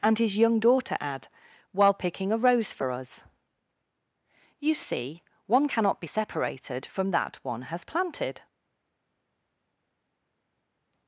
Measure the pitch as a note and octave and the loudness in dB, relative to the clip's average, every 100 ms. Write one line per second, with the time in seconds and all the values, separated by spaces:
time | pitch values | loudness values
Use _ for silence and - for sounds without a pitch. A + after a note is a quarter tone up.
0 | A3 A3 A3+ G3 A3+ A3+ A3+ B3+ - - | 2 2 0 4 4 4 4 2 0 -6
1 | D3 C3+ - _ - - _ F#3 G3+ G3 | -4 -8 -12 _ -20 -20 _ 4 4 4
2 | F3+ - G3 A3 B3 B3 G#3+ - C3 B2+ | -4 -2 -2 2 4 2 0 -4 -4 -4
3 | B2+ - - _ _ _ _ _ _ _ | -8 -16 -20 _ _ _ _ _ _ _
4 | _ _ _ _ _ _ D4 D4+ - D3 | _ _ _ _ _ _ 0 0 -2 -6
5 | B2 E3 _ _ - B3 D4 - G#3 - | -6 -10 _ _ 2 2 4 2 2 0
6 | E3+ - G#3+ E3 B2 C3 - C3 - - | -4 -4 -4 -2 -2 -4 -6 -8 -6 -4
7 | F#3+ E3+ - - C3+ A#2 C3+ F3 - E4 | 0 0 -2 -8 -8 -6 -6 -8 -4 -4
8 | F#4 - C3 C#3 - _ _ _ _ _ | -4 -4 -6 -6 -20 _ _ _ _ _
9 | _ _ _ _ _ _ _ _ _ _ | _ _ _ _ _ _ _ _ _ _
10 | _ _ _ _ _ _ _ _ _ _ | _ _ _ _ _ _ _ _ _ _